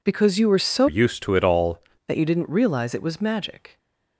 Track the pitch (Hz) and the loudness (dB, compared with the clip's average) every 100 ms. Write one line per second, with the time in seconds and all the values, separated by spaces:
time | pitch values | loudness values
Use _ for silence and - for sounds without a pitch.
0 | - - 208 185 220 190 - - 277 90 | -4 2 0 2 2 2 0 0 0 2
1 | 120 - - 92 92 87 85 85 _ _ | 0 0 0 2 4 2 0 -4 _ _
2 | - - 156 170 165 170 247 135 120 117 | -6 -4 -2 -2 -2 0 0 0 -4 -6
3 | 160 160 214 220 - - - _ _ _ | -6 -4 -4 -4 -8 -14 -20 _ _ _
4 | _ | _